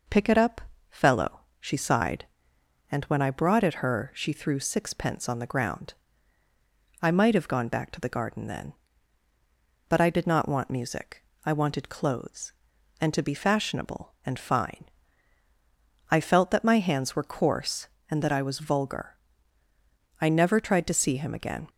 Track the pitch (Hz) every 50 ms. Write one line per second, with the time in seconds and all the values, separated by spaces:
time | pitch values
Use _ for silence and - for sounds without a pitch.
0 | _ - - 208 - - 220 220 226 233 - - - - - _ _ _ - -
1 | - 143 127 110 73 - - - _ _ _ _ - - - 139 - - 139 117
2 | 92 73 - - - _ _ _ _ _ _ _ _ _ _ _ _ _ - 143
3 | 139 - 156 143 139 135 131 - 160 175 208 233 214 165 - - - 127 123 104
4 | 120 139 - - - 165 147 - - 160 143 139 - - - 135 - - - -
5 | - 131 - - - - 123 120 120 - - 139 120 95 60 - 147 - - _
6 | _ _ _ _ _ _ _ _ _ _ _ _ _ _ _ _ _ _ _ _
7 | - 165 170 185 208 233 214 180 147 - 139 127 117 117 - 120 127 - - -
8 | - 127 - 123 113 110 - - 107 110 95 64 - - - _ _ _ _ _
9 | _ _ _ _ _ _ _ _ _ _ _ _ _ _ _ _ _ _ 165 160
10 | 170 175 165 175 165 170 165 156 - - 143 131 117 - 139 127 120 - - -
11 | - _ - - _ _ _ _ - 156 156 147 147 147 - 143 - - - -
12 | - 147 127 - - - _ - - - _ _ _ _ _ _ _ _ _ _
13 | 165 156 151 - 151 156 143 - - 196 208 214 - - - 123 60 - - -
14 | - _ _ _ _ 139 127 - - - 139 120 92 - - - - - _ _
15 | _ _ _ _ _ _ _ _ _ _ _ _ _ _ _ _ _ _ _ _
16 | _ _ 160 160 - - 190 180 180 - - - - 226 226 226 180 180 147 135
17 | 131 - - 151 147 _ - - 180 147 - - - - - - - _ _ _
18 | _ _ 156 151 147 151 147 139 139 135 135 - 156 - 143 143 139 135 - -
19 | - - - _ _ _ _ _ _ _ _ _ _ _ _ _ _ _ _ _
20 | _ _ _ _ 160 160 160 160 170 180 214 220 - - 202 175 - - 170 -
21 | - 160 131 127 160 123 117 - - - - - 160 - _